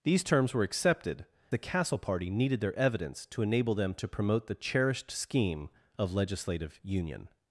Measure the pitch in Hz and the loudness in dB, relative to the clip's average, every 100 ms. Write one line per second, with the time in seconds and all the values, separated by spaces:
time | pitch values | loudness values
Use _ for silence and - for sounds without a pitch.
0 | - 180 - 143 131 123 101 - 180 160 | 4 2 4 4 4 2 0 2 2 2
1 | - - - _ _ - - 185 170 139 | -2 -6 -10 _ _ -6 -2 -2 0 -2
2 | - 90 90 104 135 127 101 - 131 110 | -2 -2 -2 0 0 0 -2 2 0 0
3 | 78 - - - 107 117 117 104 95 92 | -6 -8 -10 -2 2 2 2 2 0 -2
4 | 104 - 104 113 - 101 - 131 131 131 | -6 0 2 2 0 -6 0 2 2 0
5 | - - - 139 98 78 73 _ _ - | -6 -10 -2 2 2 0 -8 _ _ -4
6 | 98 95 98 98 - 85 80 - 98 95 | 0 0 0 -2 -4 -4 -6 -10 -4 -2
7 | 82 53 50 _ _ | -2 -6 -12 _ _